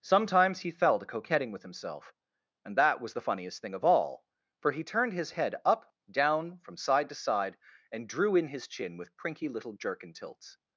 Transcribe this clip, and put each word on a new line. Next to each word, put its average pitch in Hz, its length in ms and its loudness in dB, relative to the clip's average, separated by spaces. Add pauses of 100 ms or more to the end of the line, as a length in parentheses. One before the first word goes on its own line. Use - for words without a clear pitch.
Sometimes 190 600 4
he 170 100 -4
fell 151 260 4
to 101 80 -6
coquetting 123 460 -2
with 98 100 -10
himself; 85 520 -12 (520)
and 101 120 -10
that 143 220 4
was 117 140 -8
the 120 80 -4
funniest 95 420 -4
thing 98 120 -8
of 92 100 -4
all, 95 420 4 (360)
for 147 100 0
he 151 120 -8
turned 226 300 -2
his 175 180 -4
head 135 240 -2 (100)
up, 214 280 2 (160)
down, 156 480 0
from 92 200 -16
side 143 320 2
to 151 60 -12
side, 98 420 -2 (340)
and 117 160 -8
drew 185 280 0
in 165 120 4
his 131 200 -10
chin 87 300 -8
with - 200 -12
prinky 156 320 -6
little 113 240 -8
jerk 98 320 -6
and 82 100 -18
tilts. - 440 -16 (180)